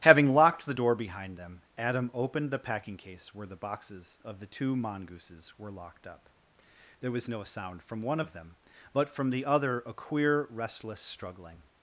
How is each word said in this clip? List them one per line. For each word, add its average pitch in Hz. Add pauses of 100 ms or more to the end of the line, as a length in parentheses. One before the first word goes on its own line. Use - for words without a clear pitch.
Having 147
locked 156
the 143
door 120
behind 95
them, 87 (160)
Adam 123
opened 131
the 131
packing 107
case -
where 101
the 92
boxes 101
of 104
the 101
two 135
mongooses 90
were 104
locked 87
up. 80 (720)
There 127
was 120
no 113
sound 92
from 113
one 147
of 151
them, 82 (380)
but 143
from 131
the 131
other 139
a 113
queer 147
restless 110
struggling. 87 (200)